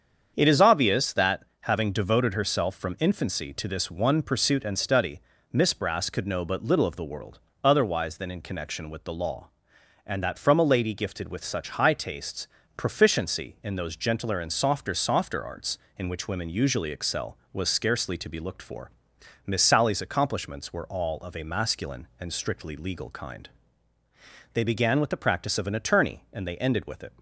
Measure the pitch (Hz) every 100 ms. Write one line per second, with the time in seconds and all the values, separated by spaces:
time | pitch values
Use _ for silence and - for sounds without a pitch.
0 | _ _ _ - 147 143 208 180 113 110
1 | - - 95 95 - _ - 104 107 95
2 | 95 113 123 98 98 - 90 - 92 -
3 | 165 - 101 - 71 - 104 92 - 82
4 | 117 156 147 135 - 139 107 98 - 131
5 | 87 71 _ _ _ 120 180 - 90 82
6 | - - 98 92 87 92 117 170 95 80
7 | 78 71 52 - _ _ 135 147 110 82
8 | 82 - 92 90 - 90 73 - 78 78
9 | 87 85 87 62 - _ _ _ _ _
10 | - 98 90 - - 156 156 127 110 101
11 | 101 - 85 87 - 85 - - 135 151
12 | - 73 - - - _ _ - 120 -
13 | 208 - 90 - 67 - 107 95 85 80
14 | 117 113 117 95 82 - 139 143 - 87
15 | - 135 190 71 53 - - - _ -
16 | 92 90 - 92 85 90 135 123 80 71
17 | - 80 57 - _ 95 87 - 110 117
18 | - 87 - 80 85 - - 58 62 _
19 | _ _ - - - 95 - 120 117 98
20 | 92 - 139 104 - 71 - 87 - 92
21 | 82 78 90 85 78 87 110 - 73 64
22 | - _ 87 - - 98 82 71 90 85
23 | 62 - 69 55 - _ _ _ _ _
24 | _ _ - - - - 110 113 117 139
25 | 151 - 123 90 107 - 98 107 - 202
26 | 160 - _ - 87 87 131 110 - -
27 | - -